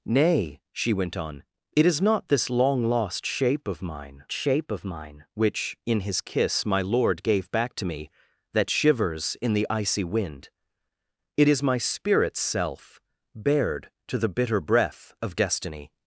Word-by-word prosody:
"Nay," 125 - +2
she 115 - 0
went 95 -3 -2
on, 80 -5 -7 0.3
"it 155 +1 +6
is 175 -2 +4
not 215 +1 +2
this 140 -6 +2
long 125 0 +2
lost 115 -5 0
shape 135 +1 0
of 90 -5 -5
mine 70 -5 -10
shape 145 -1 0
of 100 -4 -5
mine, 75 -5 -10
which 110 -1 0
in 115 -2 +1
his 100 -1 -1
kiss - - 0
my 95 -2 +2
lord 95 -3 +1
gave 100 -4 +1
back 115 +2 -1
to 100 - -3
me, 75 -3 -6 0.4
that - - +1
shivers 105 - +2
in 115 -3 0
the 105 0 +2
icy 105 -2 0
wind, 85 -7 -4 0.9
it 145 - +8
is 145 -2 +4
my 130 -3 +2
spirit's 120 - +1
self - - -3 0.3
bared 140 +6 0 0.2
to - - -2
the 110 - +1
bitter 115 +1 0
breath 75 - 0
of - - -5
Destiny. 75 -2 -2
105 Hz, 165 wpm, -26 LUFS, 85-125 Hz, 0.9 s, it